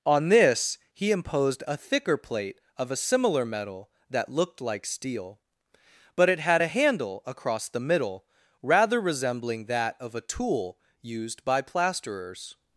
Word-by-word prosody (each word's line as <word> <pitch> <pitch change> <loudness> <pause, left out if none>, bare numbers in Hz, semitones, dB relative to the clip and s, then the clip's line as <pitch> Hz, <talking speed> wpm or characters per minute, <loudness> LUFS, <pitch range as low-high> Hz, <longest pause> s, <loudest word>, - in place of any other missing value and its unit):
On 145 +3 +4
this 225 +3 +6 0.2
he 205 +2 0
imposed 140 -9 0
a 145 0 -3
thicker 270 - 0
plate 100 -6 -7 0.2
of 130 0 -4
a 135 - -3
similar 240 - +2
metal 105 -3 -8 0.2
that - - -2
looked 170 +4 -2
like 110 -6 -5
steel; 110 -6 -6 0.8
but 180 +1 +6
it 185 -2 +4
had 170 +1 +4
a 170 - +3
handle 260 - +1
across 115 -4 -4
the 120 - -6
middle, 120 - -1 0.4
rather 230 +2 +5
resembling 120 - -2
that 120 -2 -1
of 120 -2 -11
a 115 - -6
tool 225 - -3 0.2
used 115 -1 -8
by 130 +1 +2
plasterers. 135 - -4
130 Hz, 150 wpm, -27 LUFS, 115-175 Hz, 0.8 s, this